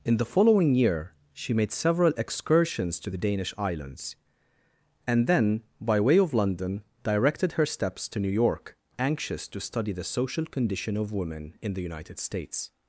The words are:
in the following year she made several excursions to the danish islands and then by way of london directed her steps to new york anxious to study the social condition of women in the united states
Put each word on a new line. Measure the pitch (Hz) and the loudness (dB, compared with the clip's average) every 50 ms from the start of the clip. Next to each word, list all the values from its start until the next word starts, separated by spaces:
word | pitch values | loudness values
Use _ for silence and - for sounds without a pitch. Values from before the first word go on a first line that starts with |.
| _ | _
in | 117 117 | 0 0
the | 110 117 | 0 0
following | - - 180 214 226 220 202 175 147 127 | 0 2 4 6 6 6 6 4 4 4
year | 127 123 104 85 78 82 92 _ _ _ _ | 4 4 4 2 0 -4 -8 _ _ _ _
she | _ - - - 117 | _ -12 -4 -2 0
made | 113 110 104 | 0 0 0
several | - - - 165 170 170 180 165 - | -2 -2 0 0 2 4 2 2 2
excursions | - - - - - - - 156 165 165 165 - - 95 87 85 - | 0 -4 -6 -6 -10 0 2 4 4 4 2 -2 -4 -4 -4 -4 -6
to | - 101 | -6 -6
the | 92 87 | -4 -2
danish | 101 104 101 95 92 - - - | 0 0 0 0 -2 -6 -4 -4
islands | 104 95 87 78 71 69 67 - - - - _ _ _ _ _ _ _ _ _ _ _ _ _ _ _ _ _ _ | -4 -2 -2 -4 -8 -10 -12 -12 -12 -14 -14 _ _ _ _ _ _ _ _ _ _ _ _ _ _ _ _ _ _
and | - 120 120 120 | 2 2 2 4
then | 123 180 156 110 104 107 113 - _ _ _ | 4 4 4 4 4 2 0 -4 _ _ _
by | 113 113 110 104 | 0 2 2 4
way | 104 123 160 196 | 4 6 6 4
of | 190 160 | 4 4
london | 135 113 104 98 92 87 92 92 98 104 - _ _ _ _ | 2 2 2 2 0 0 -2 -4 -4 -6 -8 _ _ _ _
directed | 107 107 104 113 143 151 - - 135 | 0 2 4 2 2 2 2 -4 -2
her | - - 151 | 0 0 -2
steps | - - - 107 95 - - - - | -2 -2 -4 -4 -4 -4 -8 -12 -6
to | - 104 | -4 -2
new | 98 98 | -2 0
york | 98 107 120 107 80 - _ - - _ _ _ _ - | 2 2 2 2 2 -2 _ -20 -20 _ _ _ _ -4
anxious | 110 139 156 143 - - 80 76 - - | -2 -2 -2 -4 -4 -6 -6 -6 -8 -10
to | - 98 | -10 -10
study | - - - 117 104 104 | -10 -4 -4 -2 -2 -2
the | 92 87 85 | -4 -4 -6
social | - - - 131 131 - - 160 | -4 -2 -2 -2 -2 -2 -6 -6
condition | - - 139 123 101 98 - - 113 101 | -4 -2 -2 0 0 -2 -2 -2 -2 -2
of | 107 107 104 | -2 -2 -2
women | 107 101 90 80 80 78 76 78 - _ | -2 -2 -2 -2 -4 -8 -10 -12 -12 _
in | - 104 92 | -6 -4 -4
the | 92 | -4
united | 90 87 82 78 80 - 85 - | -4 -4 -6 -8 -10 -12 -10 -10
states | - - - 95 76 - - - - - _ _ _ | -8 -6 -6 -6 -6 -6 -10 -10 -10 -12 _ _ _